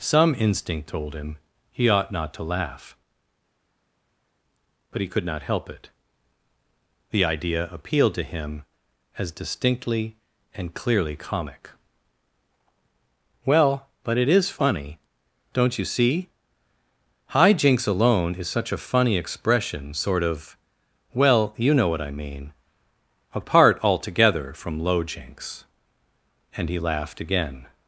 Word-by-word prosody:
Some 160 0 +5
instinct 95 -9 -1
told 75 -1 -6
him 75 0 -9 0.3
he 120 - +1
ought 100 -3 +3
not 80 -4 -5
to - - -9
laugh, 90 -3 -6 1.9
but - - -5
he 100 - -1
could 90 - -3
not 75 -4 -5
help - - -3
it. - - -17 1.2
The 105 -3 +3
idea 85 +1 -1
appealed 85 - +1
to - - -3
him 75 -2 -8 0.5
as 95 -4 -4
distinctly 115 +3 -2 0.4
and 90 -4 -8
clearly 100 -11 0
comic. - - -7 1.7
"Well, 140 -2 +3
but 115 -1 -1
it 125 0 +3
is 190 +4 +5
funny. 80 - -2 0.5
Don't 125 -1 +2
you - - -2
see? 150 +10 +1 1.0
High 185 +9 +7
Jinks 135 - +3
alone 100 -4 +3
is 90 -1 -6
such - - -3
a - - -4
funny 125 -6 +2
expression 90 - -1
sort 90 +4 0
of 80 -3 -4 0.6
well, 120 -5 +4
you 135 +6 +4
know 120 -10 +4
what 80 -2 -2
I 75 - -5
mean. 70 0 -10 0.8
Apart - - +6
altogether - - +3
from 80 -2 -7
Low 90 +1 +1
Jinks," 80 - -10 0.9
and 85 - -3
he 90 - -2
laughed 80 -3 -4
again. 80 -8 -2
90 Hz, 125 wpm, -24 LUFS, 80-125 Hz, 1.9 s, High